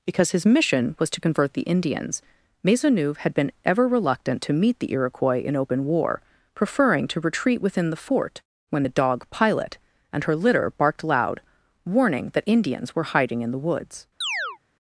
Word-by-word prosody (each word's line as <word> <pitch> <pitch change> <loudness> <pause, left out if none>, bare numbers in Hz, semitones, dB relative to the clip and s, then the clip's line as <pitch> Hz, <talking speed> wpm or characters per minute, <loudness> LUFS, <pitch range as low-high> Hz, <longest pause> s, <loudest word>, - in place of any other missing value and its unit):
Because 180 -1 +2
his 180 -3 0
mission 215 - +4
was 160 -1 +1
to - - -4
convert 150 -4 +1
the - - -4
Indians, 170 -5 -1 0.4
Maisonneuve 215 - +3
had 165 - -2
been 145 -3 0
ever 245 +9 +4
reluctant 225 - 0
to 145 - -1
meet 220 +11 +2
the - - -5
Iroquois 125 -1 0
in 140 - -2
open 135 0 -1
war, 160 +2 0 0.3
preferring 245 +4 +2
to 170 - -3
retreat 230 +9 0
within 185 -4 0
the 160 - -3
fort 255 - -3 0.3
when 150 -2 0
the 135 - 0
dog 130 -2 0
Pilot 220 -3 0 0.3
and 145 0 -3
her 160 -2 +1
litter 245 +10 +3
barked - - 0
loud - - 0 0.4
warning 245 +6 +1
that - - 0
Indians 210 - +1
were 165 -2 -3
hiding 120 -3 +1
in 115 0 -4
the 130 - -4
woods. 170 +5 -5
165 Hz, 170 wpm, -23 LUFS, 135-215 Hz, 0.4 s, mission